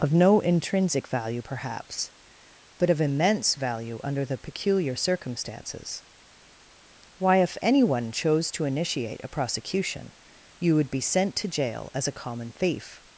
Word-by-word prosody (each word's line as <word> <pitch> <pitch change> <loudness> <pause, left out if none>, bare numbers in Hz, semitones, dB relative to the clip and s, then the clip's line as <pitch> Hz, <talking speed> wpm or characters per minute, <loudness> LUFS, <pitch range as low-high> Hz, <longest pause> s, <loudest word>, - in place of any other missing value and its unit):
"'Of 150 - +2
no 180 +6 +8
intrinsic 175 -3 +1
value, 120 -1 -3
perhaps, - - -6 0.7
but 175 -1 +2
of 165 -3 +4
immense 160 +9 +3
value 115 -4 -5
under 140 0 -2
the 135 -1 -4
peculiar 190 -8 -1
circumstances. 130 -6 -4 1.1
Why, 190 0 +5
if 180 -2 +3
anyone 210 - +4
chose 155 +4 +2
to 160 - -3
initiate 140 -4 -2
a - - -9
prosecution, 140 - -3 0.4
you 170 -2 +3
would 150 -3 +2
be 135 0 -3
sent 185 +8 +2
to 210 - 0
jail 135 -9 -3
as 135 +1 0
a 145 - -3
common 120 -1 -9
thief." 175 +5 -3
150 Hz, 140 wpm, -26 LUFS, 125-180 Hz, 1.1 s, no